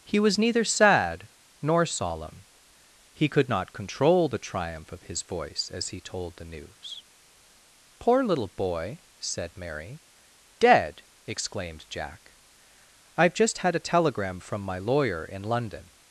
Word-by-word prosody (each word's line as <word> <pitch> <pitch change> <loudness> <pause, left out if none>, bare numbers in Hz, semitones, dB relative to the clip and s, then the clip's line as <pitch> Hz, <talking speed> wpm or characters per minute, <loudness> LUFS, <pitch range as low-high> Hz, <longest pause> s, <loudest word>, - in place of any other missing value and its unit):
He 210 - +1
was 210 -2 +4
neither 230 +2 +3
sad 110 - +5 0.3
nor 165 +3 +3
solemn. 80 - -6 0.7
He 155 - +1
could 140 -1 +2
not 95 -6 -2
control 150 - +3
the 110 - -4
triumph 85 -6 -8
of - - -15
his - - -5
voice - - -6
as - - -4
he 90 - -12
told 90 -2 -10
the 85 - -15
news. 80 -3 -14 1.0
"Poor 250 +3 +4
little 170 - 0
boy!" 90 -3 -5 0.2
said 85 0 -6
Mary. 85 - -11 0.6
"Dead!" - - +6 0.2
exclaimed 80 -3 -6
Jack. - - -11 0.8
"I've 170 +2 +5
just 225 0 +3
had 180 -3 +1
a 165 - -3
telegram 105 - +1
from 105 +4 -8
my 95 -2 -6
lawyer 120 - 0
in 95 +1 -12
London. 115 -1 -5
110 Hz, 140 wpm, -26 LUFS, -, 1.0 s, Dead